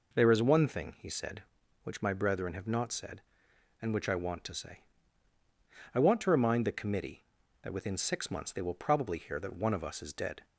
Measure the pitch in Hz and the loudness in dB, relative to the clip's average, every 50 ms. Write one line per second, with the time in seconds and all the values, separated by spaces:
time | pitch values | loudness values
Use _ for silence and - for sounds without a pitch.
0 | _ _ _ 117 120 113 113 107 117 127 156 160 156 131 - - 76 - - - | _ _ _ 6 6 8 8 6 6 6 6 6 4 2 0 -6 -8 -8 -12 -12
1 | - 90 - - - 71 69 - - _ _ _ _ _ _ _ _ 113 110 - | -12 -10 -8 -6 -8 -8 -10 -12 -18 _ _ _ _ _ _ _ _ -10 -8 -2
2 | - 101 95 95 107 101 98 90 92 87 82 92 98 110 113 120 120 117 - - | -2 -2 0 0 0 0 0 0 -2 -4 -4 -6 -4 -2 -2 -2 -2 -4 -6 -10
3 | - - 92 92 _ _ _ _ _ _ _ _ _ _ _ _ - 113 107 104 | -10 -10 -14 -16 _ _ _ _ _ _ _ _ _ _ _ _ -4 -2 -2 -2
4 | - - 98 87 87 87 87 85 _ - 85 - - - - - _ _ _ _ | 0 0 -2 0 -2 -4 -6 -6 _ -10 -12 -10 -12 -12 -18 -20 _ _ _ _
5 | _ _ _ _ _ _ _ _ _ _ _ _ _ _ - - - - - 127 | _ _ _ _ _ _ _ _ _ _ _ _ _ _ -20 -20 -20 -4 2 4
6 | 139 185 233 226 - 190 170 139 120 113 113 120 113 104 - - - 104 101 95 | 6 6 6 4 4 4 4 6 6 4 4 4 2 0 -2 -2 -4 -2 -2 -2
7 | - 69 73 - _ _ _ _ _ _ _ _ - - 90 95 - 101 95 92 | -4 -6 -12 -14 _ _ _ _ _ _ _ _ -10 -6 -6 -4 -4 -4 -4 -2
8 | - - 180 - - - 101 78 - - - 98 90 87 87 _ - - 147 147 | -2 -2 -2 -4 -4 -6 -6 -6 -6 -6 -6 -4 -4 -4 -6 _ 0 2 2 2
9 | 131 101 85 76 - - 73 76 92 101 98 87 104 110 110 87 78 76 - - | 2 -2 -4 -6 -4 -6 -6 -6 -6 -8 -4 0 0 0 0 0 -2 -6 -8 -8
10 | - 76 - - 92 90 80 - - _ _ | -10 -10 -6 -4 -6 -6 -6 -8 -18 _ _